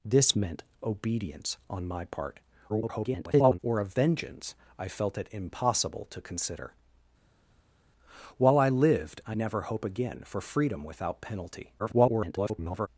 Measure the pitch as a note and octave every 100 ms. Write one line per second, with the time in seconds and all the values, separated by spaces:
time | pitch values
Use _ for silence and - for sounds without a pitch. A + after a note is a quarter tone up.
0 | G#2+ C3 C3 G#2 F#2+ G#2 - _ A2+ G2+
1 | A2+ A2+ F#2 D2+ - - _ F#2+ F2+ F2
2 | F2+ - C#2+ - _ _ - G#2+ A2 -
3 | G#2+ C3 - D3 C3 - A#2+ A2+ G2+ B2
4 | D3+ D#3+ - - - - - - F#2+ -
5 | G#2 G#2 G2 G#2+ F2 - B2 A2 - -
6 | - A#2 - A2 - F2 B1 _ _ _
7 | _ _ _ _ _ _ _ _ _ _
8 | _ - - - B2+ C#3+ C3+ B2+ D3+ A2
9 | D#2 - - A2 A2 G#2+ - A2 G#2+ G2
10 | B2 B1+ - G2+ - D3+ D3 F#2+ D2+ D#2+
11 | F2 - - G#2 E2+ - - _ G#2+ A#2+
12 | B2 A2+ F#2+ - G2+ - E2 F#2 G#2